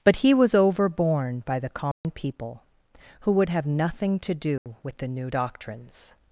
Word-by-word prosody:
But 200 - +7
he 270 +1 +6
was 250 -5 +5
overborne 170 -10 +2
by 130 +1 -3
the 130 0 -6
common 145 +5 -6
people, 130 -6 -9 0.6
who 210 - +2
would 195 -2 +3
have 165 -4 -2
nothing 170 +7 -1
to 185 +1 -4
do 140 -7 -5
with 135 - -11
the 135 - -7
new 130 0 -7
doctrines. 125 -3 -7
150 Hz, 170 wpm, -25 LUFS, 130-195 Hz, 0.6 s, But